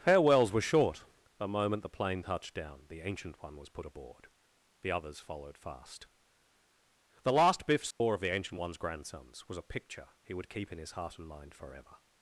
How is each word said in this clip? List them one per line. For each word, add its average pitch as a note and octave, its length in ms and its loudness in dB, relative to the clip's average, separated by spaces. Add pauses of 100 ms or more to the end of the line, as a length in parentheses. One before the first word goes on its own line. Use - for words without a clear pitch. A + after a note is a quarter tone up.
Farewells D3 480 8
were A2 100 2
short. A2+ 440 2 (320)
The G2+ 100 -6
moment G#2 360 0
the F#2+ 60 -10
plane F#2 340 -2
touched F2+ 320 -6
down, D2 340 -10
the D#2+ 140 -14
Ancient F2+ 420 -8
One D2 140 -14
was C#2+ 100 -18
put - 180 -12
aboard. C#2 440 -16 (540)
The F#2 100 -2
others D#2 260 -6
followed C#2+ 400 -14
fast. - 480 -14 (1200)
The C3 80 4
last E3+ 340 6
Biff D3+ 180 2
saw A2+ 300 2
of F#2+ 60 -2
the F2+ 120 0
Ancient F#2 280 -4
One's F2 180 -6
grandsons D2+ 680 -8
was F#2 100 -8
a - 160 -14
picture - 360 -12 (120)
he - 120 -12
would F2+ 160 -8
keep G2+ 220 -8
in E2 60 -12
his D#2 140 -14
heart E2+ 260 -10
and D#2+ 80 -14
mind D2 260 -16
forever. C2+ 440 -16 (260)